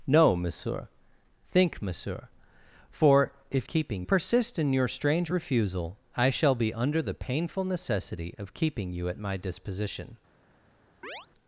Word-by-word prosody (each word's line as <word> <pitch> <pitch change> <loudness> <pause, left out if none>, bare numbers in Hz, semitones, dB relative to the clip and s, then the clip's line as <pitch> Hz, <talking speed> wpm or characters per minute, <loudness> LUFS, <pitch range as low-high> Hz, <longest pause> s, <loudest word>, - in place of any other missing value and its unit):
"No, 155 - +7
Monsieur." 90 -2 -4 0.6
"Think, 180 -2 +3
Monsieur! 95 -5 -6 0.6
For, 140 -2 +5 0.2
if 135 -4 -2
keeping 135 - -2
persist 230 - +3
in 145 -4 +2
your 130 -2 +3
strange 160 +7 +1
refusal, 105 - -1 0.2
I 125 +2 +5
shall 135 0 +4
be 115 -2 0
under 145 +8 0
the - - -4
painful 170 +8 -3
necessity 105 - -3
of 100 -2 -10
keeping 135 - -2
you 90 0 -4
at 90 - -6
my 100 -2 -4
disposition." 95 +2 -6
130 Hz, 130 wpm, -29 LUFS, 95-160 Hz, 0.6 s, No